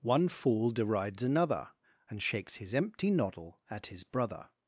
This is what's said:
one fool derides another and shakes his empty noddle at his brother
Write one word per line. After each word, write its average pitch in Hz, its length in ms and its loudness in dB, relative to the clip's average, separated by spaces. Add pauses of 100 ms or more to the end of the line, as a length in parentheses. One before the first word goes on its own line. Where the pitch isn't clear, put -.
one 143 280 4
fool 117 420 2
derides 107 520 0
another 131 460 0 (400)
and 104 140 -6
shakes - 340 -2
his 98 160 -8
empty 196 380 0
noddle 95 580 0
at 104 180 -8
his 90 160 -10
brother 107 460 -4 (180)